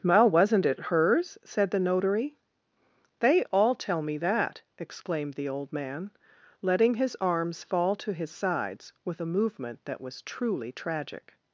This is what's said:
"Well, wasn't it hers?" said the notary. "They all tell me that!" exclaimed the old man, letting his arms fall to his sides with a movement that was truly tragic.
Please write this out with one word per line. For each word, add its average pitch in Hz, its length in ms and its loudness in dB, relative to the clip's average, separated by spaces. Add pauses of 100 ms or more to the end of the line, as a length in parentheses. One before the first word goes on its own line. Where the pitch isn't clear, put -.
"Well, 190 240 6
wasn't 185 380 4
it - 240 0
hers?" 196 540 2
said 202 260 -2
the 196 100 0
notary. 190 560 0 (840)
"They 302 320 4
all 214 240 4
tell 170 260 -2
me 151 160 -2
that!" 175 460 -2 (160)
exclaimed 156 560 -6
the 143 120 -6
old 139 240 -6
man, 147 380 -6 (540)
letting 208 320 2
his 254 260 -2
arms 170 420 -2
fall 185 340 0
to 202 160 -6
his 160 180 -6
sides 123 600 -4 (100)
with 170 160 -6
a 165 160 -4
movement 165 480 -2
that 135 160 -8
was 131 220 -12
truly 147 500 -4
tragic. - 640 -8 (180)